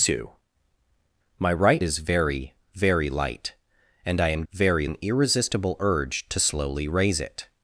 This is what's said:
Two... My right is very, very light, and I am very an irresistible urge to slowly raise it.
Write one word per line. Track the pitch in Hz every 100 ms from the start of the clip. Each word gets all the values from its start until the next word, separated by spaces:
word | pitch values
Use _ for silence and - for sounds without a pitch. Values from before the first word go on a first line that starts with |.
Two... | - 64 57 - _ _ _ _ _ _ _ _ _ _
My | 92
right | 85 101 165
is | 85 73
very, | 78 87 76 69 65 _ _
very | 95 95 87 73
light, | 71 69 60 - - _ _ _ _
and | - 87
I | 82
am | 78 80
very | 92 95 82
an | 73 -
irresistible | 101 127 139 123 120 104 95 -
urge | 101 80 65 - -
to | -
slowly | - 76 71 71 73
raise | 87 101 80
it. | 65 - - _